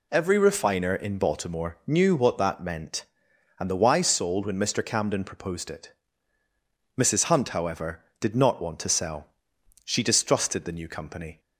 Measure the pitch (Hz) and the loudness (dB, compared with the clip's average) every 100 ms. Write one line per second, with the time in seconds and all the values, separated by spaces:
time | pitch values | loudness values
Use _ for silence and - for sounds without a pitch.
0 | _ 156 170 208 196 - 104 95 90 95 | _ -2 2 4 4 4 0 2 0 -2
1 | 104 98 92 76 87 82 82 - - 160 | -4 0 0 0 -6 -6 -6 -8 -2 2
2 | 190 160 123 - 98 - 90 80 - - | 4 4 2 4 -2 -2 -8 -8 -8 -10
3 | - _ _ _ _ _ 92 92 113 160 | -12 _ _ _ _ _ -4 4 4 6
4 | 175 - 87 95 104 95 104 - - 113 | 2 0 0 -2 -2 -2 -2 -2 -2 -2
5 | 104 98 92 - 98 87 - 73 - _ | 0 -2 -6 -8 -8 -8 -10 -12 -16 _
6 | _ _ _ _ _ _ _ _ _ - | _ _ _ _ _ _ _ _ _ 0
7 | 123 104 - 160 107 87 85 80 80 80 | 2 2 2 2 2 -4 -4 -6 -8 -10
8 | _ _ 113 117 135 - 82 80 92 - | _ _ -2 4 2 2 -6 -6 -4 -2
9 | 85 76 - _ _ _ _ _ - - | -2 -8 -14 _ _ _ _ _ -4 -2
10 | 117 - - 135 - 95 85 85 80 - | 2 0 2 0 0 -4 -6 -10 -10 -12
11 | 76 85 80 - _ | -12 -12 -12 -16 _